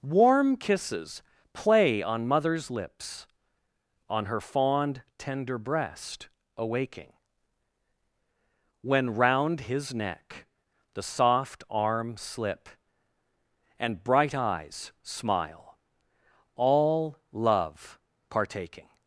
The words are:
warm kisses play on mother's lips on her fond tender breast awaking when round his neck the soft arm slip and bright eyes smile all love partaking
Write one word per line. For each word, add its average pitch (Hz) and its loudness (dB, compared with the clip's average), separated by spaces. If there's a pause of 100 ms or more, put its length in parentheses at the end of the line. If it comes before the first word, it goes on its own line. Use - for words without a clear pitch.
warm 247 6
kisses 113 -4 (320)
play 185 4
on 113 -4
mother's 156 0
lips - -10 (800)
on 107 -2
her 110 -4
fond 139 0 (140)
tender 131 -6
breast 117 -6 (260)
awaking 113 -6 (1700)
when 127 2
round 131 4
his 131 -6
neck 101 -8 (480)
the 101 -8
soft 127 0
arm 110 -2
slip - -8 (1080)
and 110 -6
bright 139 4
eyes 95 -4 (100)
smile 85 -4 (760)
all 151 2 (140)
love 101 0 (300)
partaking 98 -4 (160)